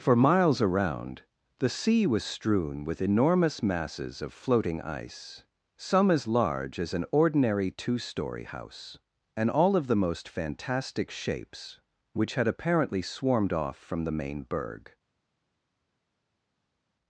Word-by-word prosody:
For 130 -5 +5
miles 140 +1 +6
around, 80 -11 -1 0.4
the 130 - +2
sea 220 - +2
was - - +1
strewn 75 -10 -2
with 80 +4 -4
enormous 150 - +3
masses 80 - -4
of - - -8
floating 105 - 0
ice, 70 -5 -11 0.3
some 190 +1 +3
as 155 -8 +3
large 75 - 0
as - - -3
an 85 - -2
ordinary 135 - +3
two 120 +5 -3
story - - -7
house, - - -13 0.4
and 110 +1 +1
all 180 +7 +4
of 175 -6 +2
the 120 -2 +2
most 90 -5 -1
fantastic 125 - -5
shapes, - - -8 0.3
which 110 +6 -1
had 120 -3 +1
apparently 155 - +1
swarmed 110 0 0
off 75 -5 -2
from 85 -3 -6
the 80 -1 -3
main 70 -1 -6
berg. - - -7
105 Hz, 135 wpm, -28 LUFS, 80-135 Hz, 0.4 s, miles